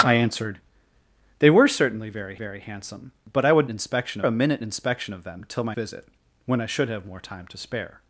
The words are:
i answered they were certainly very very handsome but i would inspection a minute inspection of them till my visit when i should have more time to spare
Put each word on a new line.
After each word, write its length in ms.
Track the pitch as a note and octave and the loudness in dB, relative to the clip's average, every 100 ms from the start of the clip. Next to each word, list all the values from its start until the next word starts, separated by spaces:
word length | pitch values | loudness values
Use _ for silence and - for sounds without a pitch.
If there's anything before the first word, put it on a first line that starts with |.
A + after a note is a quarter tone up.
i 100 | B2+ | 6
answered 440 | A#2 A#2 - G#2+ F#2+ _ _ _ _ _ _ _ _ | 4 2 -2 -8 -10 _ _ _ _ _ _ _ _
they 100 | F3 | 8
were 180 | F3 C#4+ | 8 6
certainly 420 | - C3+ A2 A2 | 4 -2 -2 -10
very 260 | G#2 G2 | -10 -12
very 260 | G2 G#2+ G2 | -10 -12 -12
handsome 520 | A2+ G#2 - G#2 - _ - | -14 -14 -14 -16 -18 _ -4
but 100 | C3+ | 2
i 80 | C3+ | 6
would 140 | D#3 C3 | 4 4
inspection 540 | A2 - B2 - G#2 | -6 -4 -4 -4 -2
a 80 | B2+ | 0
minute 300 | A2+ C#3+ C#3+ | 2 0 0
inspection 540 | A2 - B2+ B2 - | -6 -4 -4 -4 -6
of 100 | F#2 | -10
them 200 | F2 F2+ - | -12 -14 -8
till 160 | - | -4
my 100 | A#2 | -4
visit 360 | G#2+ G#2+ - _ _ _ _ - | -4 -8 -12 _ _ _ _ -2
when 140 | B2 | -2
i 60 | A2 | -2
should 240 | - A#2+ | -2 -2
have 160 | G#2+ F#2 | -4 -10
more 140 | F#2 | -16
time 260 | - F#2+ F2+ | -14 -16 -14
to 80 | - | -18
spare 420 | - A#2 F#2 - | -10 -8 -8 -14